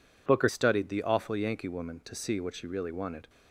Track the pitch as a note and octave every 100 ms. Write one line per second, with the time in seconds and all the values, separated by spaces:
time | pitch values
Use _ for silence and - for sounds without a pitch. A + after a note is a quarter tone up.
0 | _ _ - C3 B2 - A#2+ G#2 F2 G2+
1 | G2+ A2 - G#2+ G#2+ A2 F#2+ F2 E2+ E2
2 | - - - G2+ F2+ - F2 F#2+ F2 E2+
3 | F#2+ D#2+ - - _